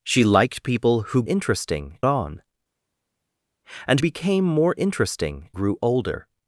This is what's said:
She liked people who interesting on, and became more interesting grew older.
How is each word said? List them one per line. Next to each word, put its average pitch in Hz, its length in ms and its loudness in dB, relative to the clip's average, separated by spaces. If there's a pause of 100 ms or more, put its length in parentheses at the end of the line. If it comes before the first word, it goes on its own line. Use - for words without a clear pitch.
She - 200 2
liked 101 400 4
people 117 380 0
who 123 240 0
interesting 82 800 -4
on, 104 360 -2 (1500)
and 135 120 4
became 185 460 0
more 165 320 2
interesting 85 760 -4
grew 101 300 -2
older. 120 460 -2 (200)